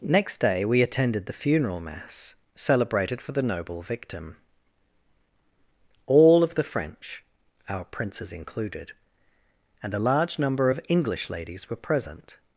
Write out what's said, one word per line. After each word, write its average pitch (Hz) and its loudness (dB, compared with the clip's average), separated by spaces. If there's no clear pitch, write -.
Next 190 0
day 98 2
we 120 4
attended 117 0
the - -14
funeral 143 0
mass - -12
celebrated 117 0
for - -12
the 139 0
noble 87 -4
victim. 85 -10
All 160 8
of 165 0
the 156 0
French, - -8
our 92 -6
Princes 98 -8
included, 85 -10
and 101 -4
a 104 -2
large 139 0
number 135 2
of 127 0
English 143 0
ladies 85 -10
were 113 -6
present. - -6